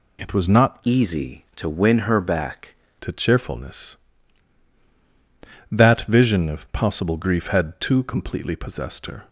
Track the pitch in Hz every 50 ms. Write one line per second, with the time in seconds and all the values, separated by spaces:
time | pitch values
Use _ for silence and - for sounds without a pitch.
0 | _ _ _ - - - - 101 87 87 101 117 131 - - _ - 120 123 131
1 | 120 87 82 76 65 64 65 - _ _ _ - - 80 76 80 101 110 117 113
2 | 101 110 113 107 90 92 87 78 73 65 - _ - - _ _ _ _ _ _
3 | - - - - - - 120 123 - - 64 58 67 73 - - - - - _
4 | _ _ _ _ _ _ _ _ _ _ _ _ _ _ _ _ _ _ _ _
5 | _ _ _ _ _ _ _ _ - - - - - _ - 104 113 113 117 -
6 | - - 107 120 127 113 107 92 85 78 76 73 - _ - - 113 104 - -
7 | 95 82 82 78 80 95 90 85 - - 92 92 85 78 - _ - - 135 131
8 | 127 - - - - - - - - - 82 - - - - - 67 67 - -
9 | - - 85 107 - _